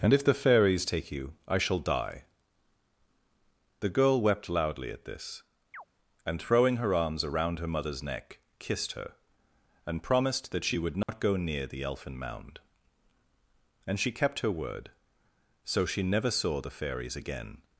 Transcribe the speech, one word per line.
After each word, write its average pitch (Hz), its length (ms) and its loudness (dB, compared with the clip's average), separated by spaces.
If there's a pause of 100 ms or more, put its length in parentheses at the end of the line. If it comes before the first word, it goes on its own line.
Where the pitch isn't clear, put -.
And 110 100 8
if 139 100 4
the 139 100 6
Fairies 104 500 6
take - 280 -4
you, 71 220 -6 (140)
I 95 120 2
shall 92 180 2
die!" 62 480 -2 (1600)
The 104 80 0
girl 135 300 4
wept 104 300 2
loudly 78 400 0
at 55 160 -10
this, - 380 -12 (800)
and 82 160 -2
throwing 123 360 6
her 113 180 2
arms 78 300 0
around 80 340 0
her 82 80 -4
mother's 76 360 -2
neck, 69 360 -8 (220)
kissed - 320 -6
her, - 200 -10 (760)
and 82 160 -4
promised 131 500 0
that 87 120 -2
she - 140 -2
would 82 180 -2
not - 240 -4
go 101 160 2
near 78 300 -2
the 65 160 -8
Elfin 69 340 -6
Mound. 57 440 -10 (1300)
And 98 120 -2
she 123 140 0
kept - 280 -2
her 110 120 0
word, 60 380 -6 (760)
so 98 200 0
she 95 180 -2
never 107 280 2
saw 80 300 0
the 69 100 -8
Fairies 64 460 -6
again. 57 460 -8 (160)